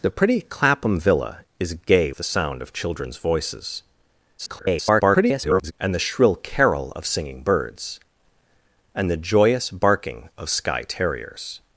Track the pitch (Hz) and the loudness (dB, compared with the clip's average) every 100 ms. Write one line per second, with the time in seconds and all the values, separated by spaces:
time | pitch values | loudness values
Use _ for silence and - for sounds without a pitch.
0 | 107 - 202 247 - - 139 139 110 92 | -4 0 2 2 -2 0 2 2 0 2
1 | 92 78 57 - _ _ 87 82 - 92 | 2 2 0 -12 _ _ -8 -6 2 4
2 | 73 67 - 98 76 65 60 - 85 76 | 4 -4 -4 -2 -4 -6 -10 -8 -6 -6
3 | 65 - 82 82 - 53 - - _ _ | -8 -6 -2 0 -2 -12 -12 -14 _ _
4 | _ _ _ _ - - - 82 - 107 | _ _ _ _ -16 -6 -4 -2 2 4
5 | 98 101 233 135 - 95 78 - 98 87 | 6 4 4 0 0 0 0 -4 -2 -2
6 | - - 120 90 - - 131 73 67 - | -4 4 4 4 -6 2 2 2 -6 -8
7 | - - 73 65 71 90 58 - - - | -6 -6 -6 -6 0 0 0 -10 -16 -16
8 | _ _ _ _ _ _ _ _ _ - | _ _ _ _ _ _ _ _ _ -4
9 | 95 82 87 104 107 123 - 95 101 101 | -2 -2 2 4 4 2 -4 2 2 2
10 | - 58 - - - - - 64 60 - | -2 -14 -18 -14 -6 -4 -4 -6 -6 -4
11 | 90 64 57 - - - _ | -2 -2 -10 -16 -18 -18 _